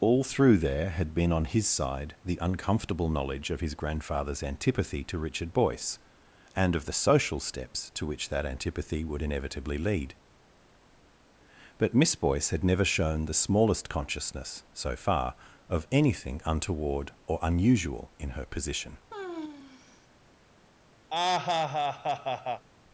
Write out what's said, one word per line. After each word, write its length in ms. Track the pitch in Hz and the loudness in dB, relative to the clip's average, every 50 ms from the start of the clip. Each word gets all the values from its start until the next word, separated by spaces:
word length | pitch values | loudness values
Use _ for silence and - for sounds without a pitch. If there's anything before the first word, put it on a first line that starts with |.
All 220 | 101 110 123 131 131 | 6 6 4 4 2
through 340 | - - - 135 131 110 | 0 4 6 8 8 8
there 320 | 90 80 69 67 71 85 95 | 8 6 2 2 0 0 0
had 240 | 82 85 85 78 80 | 0 0 -2 0 2
been 180 | 85 85 85 | 2 4 4
on 140 | 85 80 78 | 4 2 2
his 220 | - - 110 104 | 2 2 2 2
side 480 | - - - 76 65 67 67 71 76 - _ - | 2 0 0 -2 -2 -2 -4 -6 -10 -12 _ -4
the 140 | 90 90 - | -4 -2 0
uncomfortable 640 | 85 92 92 85 - - 101 110 - - 98 80 87 | 0 -2 -2 0 0 0 0 0 0 -4 -2 0 0
knowledge 440 | 80 78 71 67 67 69 69 71 - | 0 2 0 0 -2 -4 -6 -4 -4
of 100 | 85 71 | -4 -2
his 140 | 85 78 71 | -2 -4 -4
grandfather's 680 | - 76 76 78 78 - - 80 71 71 71 73 - | -4 -4 -2 -2 -4 -4 -2 -2 -2 -2 -2 -4 -4
antipathy 640 | - 69 69 - - 135 127 - 95 - - 71 67 | -4 -6 -6 0 -2 0 0 0 -2 -2 -4 -8 -6
to 160 | - - 82 | -6 -6 -4
Richard 340 | 78 78 - - 87 82 - | -4 -4 -4 -6 -8 -2 0
Boyce, 460 | 131 117 78 60 - - - - - - - _ - _ - _ - - - - | 2 2 2 0 -4 -8 -10 -10 -10 -16 -20 _ -20 _ -20 _ -20 -20 -8 0
and 200 | 95 95 90 85 | 2 2 2 2
of 100 | 78 69 | 0 -2
the 80 | - - | -4 -4
social 460 | - - - 143 143 - - 80 71 | 0 4 4 4 4 4 0 -4 -4
steps 520 | - - - 67 64 - - - - - | -6 -6 -8 -8 -10 -8 -10 -12 -12 -10
to 160 | _ - 80 | _ -6 -4
which 220 | 76 73 - - - | -4 -4 -6 -6 -4
that 140 | 73 71 73 | -2 -2 -2
antipathy 600 | 69 67 69 - 87 - - 73 - 80 78 80 | -2 -6 -4 -4 -4 -4 -4 -4 -4 -4 -4 -4
would 180 | 78 73 71 | -4 -4 -4
inevitably 560 | 78 73 73 69 67 67 - 73 67 73 73 | -2 -2 -2 -2 -4 -4 -8 -6 -6 -4 -4
lead. 380 | 73 82 104 104 85 69 64 - _ _ _ _ _ _ _ _ _ _ _ _ _ _ _ _ _ _ _ _ _ _ _ _ _ - - - - - - - | -2 0 0 0 0 -2 -6 -10 _ _ _ _ _ _ _ _ _ _ _ _ _ _ _ _ _ _ _ _ _ _ _ _ _ -20 -20 -20 -20 -20 -20 -2
But 160 | - 110 98 - | 0 0 4 6
Miss 220 | 120 160 - - | 4 4 4 2
Boyce 340 | - - 73 69 73 - - | 0 2 2 2 2 0 -2
had 140 | - 78 - | -2 0 2
never 220 | 90 92 92 98 | 2 4 4 4
shown 400 | - - - 85 78 78 78 78 | 2 2 2 2 2 0 0 -2
the 80 | 78 78 | -2 0
smallest 560 | - - - 98 104 113 107 90 - - - | -2 0 2 4 4 4 4 2 0 -2 -4
consciousness, 760 | - 80 71 - - 73 - - - - 65 - - - - - _ | -4 -4 -4 -4 -6 -6 -6 -8 -8 -10 -10 -10 -14 -14 -18 -18 _
so 220 | - - - 62 | -8 -6 -6 -6
far, 400 | - - - 92 71 64 62 - - - - - - _ - | -2 -2 0 0 0 0 -4 -6 -10 -20 -20 -20 -20 _ -4
of 160 | 90 80 78 - | -4 -4 -2 2
anything 500 | 127 143 151 135 98 - - 65 65 78 - | 2 4 4 4 2 0 -4 -8 -8 -4 -2
untoward 680 | 80 80 78 - - 87 76 76 73 69 69 69 - - - - | 0 0 0 0 -2 -4 -2 -2 -2 -2 -2 -4 -8 -12 -14 -4
or 100 | - 85 80 - | -4 -2 0 2
unusual 680 | 82 85 87 95 120 127 101 85 73 64 55 - - - - | 2 2 4 6 6 6 4 2 -4 -6 -6 -10 -14 -12 -10
in 120 | 76 69 | -10 -8
her 140 | 64 76 65 | -6 -8 -10
position. 540 | - - 78 73 71 67 - - - 73 - - _ 453 403 381 359 339 330 311 302 294 285 269 269 262 262 - - - - _ _ - - - - - _ _ _ _ _ _ _ _ _ _ - - - _ _ 156 170 180 185 180 170 135 175 170 160 160 143 139 151 147 143 131 - - 151 139 - - 135 127 120 - 127 117 107 _ _ _ _ _ - | -8 -8 -6 -6 -4 -6 -6 -8 -10 -16 -20 -18 _ -12 -10 -10 -10 -8 -10 -10 -12 -14 -16 -20 -20 -20 -20 -20 -20 -20 -20 _ _ -20 -20 -20 -20 -20 _ _ _ _ _ _ _ _ _ _ -20 -20 -20 _ _ -4 0 2 2 2 2 2 0 2 2 0 0 0 -2 -2 -2 -4 -4 -4 -4 -4 -2 -4 -6 -6 -4 -4 -6 -6 -6 _ _ _ _ _ -20